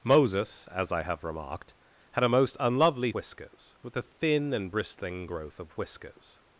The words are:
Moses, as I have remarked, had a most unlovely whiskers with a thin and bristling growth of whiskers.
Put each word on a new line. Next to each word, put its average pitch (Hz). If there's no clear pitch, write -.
Moses, 117
as 92
I 85
have 85
remarked, 78
had 123
a 123
most 123
unlovely 127
whiskers -
with 123
a 123
thin 147
and 101
bristling 90
growth 80
of 82
whiskers. -